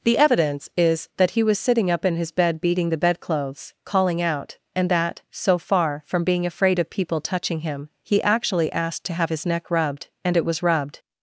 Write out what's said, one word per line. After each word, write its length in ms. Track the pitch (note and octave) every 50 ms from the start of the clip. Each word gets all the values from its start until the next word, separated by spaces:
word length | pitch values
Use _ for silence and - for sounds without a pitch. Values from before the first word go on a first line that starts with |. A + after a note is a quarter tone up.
| _
The 140 | A#3 A#3
evidence 520 | - D4 D4 B3+ F3+ D#3 D3 C#3+ C#3+ - - _
is, 340 | - E3+ E3 E3 D#3+ - _ _
that 140 | - F#3 F3+
he 120 | - A3+ A3+
was 160 | G#3+ G#3 -
sitting 320 | - - A#3+ A#3 G3 F3+
up 120 | F3 E3 -
in 100 | F#3 E3+
his 160 | E3 E3+ -
bed 280 | _ - F3 E3+ E3 D#3+
beating 300 | - F3 F3 F3+ E3+ E3+
the 80 | D#3+
bedclothes, 760 | D3+ E3+ F3 F3 - - - E3+ D3 C#3 C3+ C#3 - - - _ _ _
calling 360 | - - F#3+ F#3+ F#3 E3+ E3+
out, 360 | E3+ E3+ D#3 C#3+ - - - _ _ _ _
and 140 | F#3 F#3 F3
that, 320 | F3 E3+ E3 E3+ - - _ _
so 300 | - - - G3+ F3+ E3+
far 420 | - - G#3 F3+ E3+ D3+ C#3+ D3+ _
from 160 | _ - F3 E3+
being 220 | F3+ F3+ F3 F3
afraid 340 | F3 - - G3 F#3+ F#3+ F3+
of 100 | D#3+ _
people 320 | - - F3+ - E3 D#3+
touching 380 | - - F#3+ F3 - - E3+ D#3+
him, 300 | D3+ E3 C#3+ C#3+ D3+ - _ _
he 220 | _ - G#3+ G3+ -
actually 480 | G#3 G#3+ A#3 - - G3+ E3+ D#3+ -
asked 320 | - E3+ E3 E3 - - _
to 80 | - E3+
have 160 | F3 E3+ D#3
his 160 | D#3+ D#3 -
neck 240 | F3 E3+ E3+ _ -
rubbed; 380 | E3+ E3 D#3+ D3 C#3+ C#3+ - _ _ _ _
and 140 | F3+ F3
it 80 | F3 D3
was 180 | E3 E3 - -
rubbed. 380 | F3 E3 D#3 C#3 D3 - - _ _ _ _